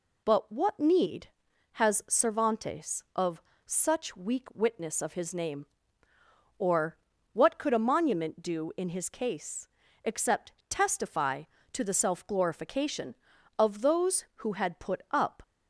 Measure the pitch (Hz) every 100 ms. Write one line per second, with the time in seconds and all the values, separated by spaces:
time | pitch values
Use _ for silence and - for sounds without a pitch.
0 | _ _ - 214 - 220 392 - 302 359
1 | 180 170 - _ _ _ _ - 220 208
2 | - - 240 214 226 220 - - - -
3 | _ - 185 170 _ _ - - - 320
4 | - 196 180 254 - - 226 - 165 -
5 | 156 180 170 180 165 143 147 _ _ _
6 | _ _ _ _ _ _ 180 170 160 -
7 | _ _ _ 202 311 - 294 233 226 302
8 | 320 180 160 - 175 165 160 - 180 180
9 | - - 247 156 - - - _ _ _
10 | - - - 214 - _ _ - 392 -
11 | - 160 139 135 160 _ _ - 202 185
12 | 202 180 - 196 175 156 165 269 285 -
13 | 180 - _ _ _ - 214 208 269 339
14 | 359 359 - - 220 190 185 170 - 185
15 | - 285 214 - - _